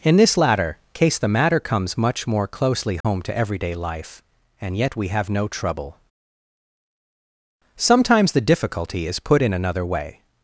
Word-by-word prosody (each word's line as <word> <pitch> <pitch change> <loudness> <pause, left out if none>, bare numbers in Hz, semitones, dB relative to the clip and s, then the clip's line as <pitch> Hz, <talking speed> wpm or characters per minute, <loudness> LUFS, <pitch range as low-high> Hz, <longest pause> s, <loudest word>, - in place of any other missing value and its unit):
In 160 +3 +5
this 220 0 +7
latter 110 - +2 0.2
case 165 -2 +2
the - - -1
matter 155 +10 +3
comes 95 -9 -3
much 120 +2 -1
more 105 -4 -1
closely 120 -6 -2
home 95 +2 -3
to 90 - -7
everyday 100 -7 -3
life 85 -2 -9 0.4
and 95 -2 -7
yet 130 +6 -1
we 105 -4 -4
have 105 0 -3
no 100 0 -2
trouble. 105 - -6 1.8
Sometimes 235 -5 +5
the 140 +2 +1
difficulty 85 - -1
is 90 - -4
put 145 -2 +3
in 120 -5 +1
another 90 0 -3
way. 85 -4 -6
105 Hz, 160 wpm, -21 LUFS, 90-140 Hz, 1.8 s, this